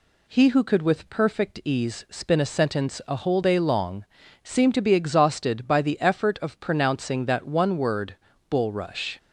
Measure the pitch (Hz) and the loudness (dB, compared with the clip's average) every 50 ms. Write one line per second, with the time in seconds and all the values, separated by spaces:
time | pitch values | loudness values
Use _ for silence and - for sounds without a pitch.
0 | _ _ _ _ _ _ - 247 262 269 240 269 240 - 214 185 156 165 156 - | _ _ _ _ _ _ 2 4 4 6 6 4 2 4 0 2 2 2 0 0
1 | - _ - - 220 220 - - 202 - _ - _ 147 139 123 117 117 113 - | -4 _ -2 0 0 0 0 -2 -4 -4 _ -8 _ -2 0 0 0 -2 -4 -8
2 | - _ - - - - 170 156 143 - - - 156 147 - 147 139 131 - - | -16 _ -16 -16 -2 0 2 2 2 -2 0 0 0 0 0 -2 -4 -4 -6 -10
3 | - - 139 131 - 180 180 190 180 185 180 180 170 156 123 107 92 87 95 101 | -8 -8 -8 -4 -2 0 0 2 2 2 2 2 2 0 0 0 -2 -4 -8 -12
4 | 104 _ _ _ - - - _ _ - - 247 254 262 240 254 202 214 196 180 | -14 _ _ _ -20 -20 -20 _ _ -4 0 2 2 4 2 2 2 2 2 2
5 | 170 151 135 165 147 151 147 - - 135 113 110 123 - 151 147 143 151 143 - | 2 2 4 4 4 4 2 -2 -4 -4 -4 -4 -2 0 0 0 0 -2 -4 0
6 | - 180 190 - - 214 202 - - 151 - _ - - 165 151 139 135 135 - | 0 0 0 2 -2 -2 -2 -2 -8 -10 -10 _ -6 -4 0 0 0 0 0 -2
7 | - - 135 131 127 120 127 120 - - 147 165 180 202 185 156 135 120 107 104 | -4 -6 -4 -4 0 -2 -2 -2 -4 -4 0 0 0 0 0 -2 -2 -2 -2 -2
8 | 104 95 95 _ _ _ _ _ _ _ 151 131 117 107 104 104 90 - - - | -6 -8 -12 _ _ _ _ _ _ _ -2 0 0 -2 -4 -6 -8 -8 -10 -10
9 | - - - - _ _ | -10 -10 -10 -14 _ _